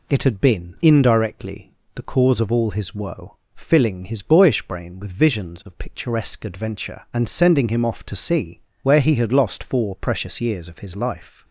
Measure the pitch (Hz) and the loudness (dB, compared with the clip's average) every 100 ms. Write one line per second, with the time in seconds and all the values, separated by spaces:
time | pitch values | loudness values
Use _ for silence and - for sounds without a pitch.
0 | _ 139 135 101 139 98 87 - 160 151 | _ 2 2 2 2 2 -6 2 6 6
1 | 123 113 110 - 98 90 - _ _ - | 6 4 2 -4 -12 -12 -16 _ _ -12
2 | - 131 127 117 104 117 113 95 98 104 | -4 2 2 2 0 0 0 -2 -6 -8
3 | 101 - 87 _ _ - - 160 117 92 | -8 -10 -14 _ _ -20 2 2 2 -2
4 | 92 110 - 165 185 - - 87 87 92 | -8 -8 2 6 6 4 -6 -10 -10 -12
5 | 101 92 156 113 90 85 - _ - - | -12 0 2 2 -6 -12 -16 _ -8 -6
6 | 123 113 - - 104 90 110 104 - - | -4 -4 -4 -6 -10 -6 -6 -6 -8 -12
7 | - 120 117 - 175 151 117 120 117 - | -6 -2 -2 2 4 4 2 0 -2 -4
8 | - 104 - 170 85 82 _ _ 131 151 | -8 -6 -2 -2 -2 -14 _ _ 2 4
9 | 139 123 113 135 117 - - 127 107 95 | 4 2 2 2 2 -4 -4 -2 -2 -4
10 | - 113 92 - 117 95 85 82 98 92 | -4 -4 -4 -4 -4 -4 -8 -12 -12 -6
11 | 123 95 - - _ | -6 -6 -14 -20 _